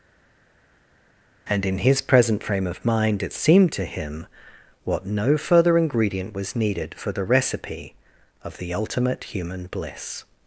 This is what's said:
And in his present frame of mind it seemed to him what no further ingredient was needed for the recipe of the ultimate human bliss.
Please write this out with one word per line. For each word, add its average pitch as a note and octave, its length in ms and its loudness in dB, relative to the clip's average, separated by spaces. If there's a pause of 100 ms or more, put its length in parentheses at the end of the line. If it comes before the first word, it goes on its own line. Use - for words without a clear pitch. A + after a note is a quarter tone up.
(1500)
And G2+ 160 0
in F#2+ 140 -2
his C3 220 4
present A2+ 420 4
frame F#2+ 240 -2
of - 160 -8
mind A2 400 0
it F2 100 -6
seemed F#3 400 6
to F#2 120 -4
him D#2 420 -8 (560)
what F2+ 220 -2
no G#2 320 0
further E3+ 400 4
ingredient G#2+ 560 0
was G2 220 -6
needed F#2+ 420 -2
for G#2 140 -4
the F#2+ 120 -4
recipe F#2 720 -2 (500)
of - 140 -10
the F2 160 -6
ultimate B2 520 -2
human F2+ 460 -8
bliss. - 520 -10 (220)